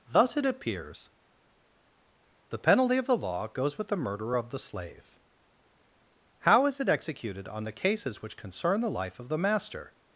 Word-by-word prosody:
Thus, 245 Hz, -, +5 dB
it 290 Hz, -2 st, +1 dB
appears, 260 Hz, 0 st, -4 dB, 1.4 s
the -, -, -6 dB
penalty 255 Hz, 0 st, +5 dB
of 260 Hz, -, 0 dB
the 255 Hz, -2 st, +5 dB
law 90 Hz, -, -4 dB
goes 130 Hz, +6 st, -2 dB
with 215 Hz, -, -5 dB
the 205 Hz, -, 0 dB
murderer 115 Hz, -, -2 dB
of 120 Hz, -1 st, -1 dB
the 135 Hz, -, -6 dB
slave. 90 Hz, -8 st, -10 dB, 1.2 s
How 245 Hz, +4 st, +7 dB
is 280 Hz, -1 st, 0 dB
it 275 Hz, -, 0 dB
executed 110 Hz, -, -2 dB
on 110 Hz, 0 st, -7 dB
the 110 Hz, -1 st, -7 dB
cases 135 Hz, -, -1 dB
which 110 Hz, -, -11 dB
concern 170 Hz, -, -1 dB
the 230 Hz, -3 st, 0 dB
life 95 Hz, -, -5 dB
of 120 Hz, -, -13 dB
the 155 Hz, 0 st, -1 dB
master? 205 Hz, +3 st, -1 dB
145 Hz, 170 wpm, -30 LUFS, -, 1.4 s, How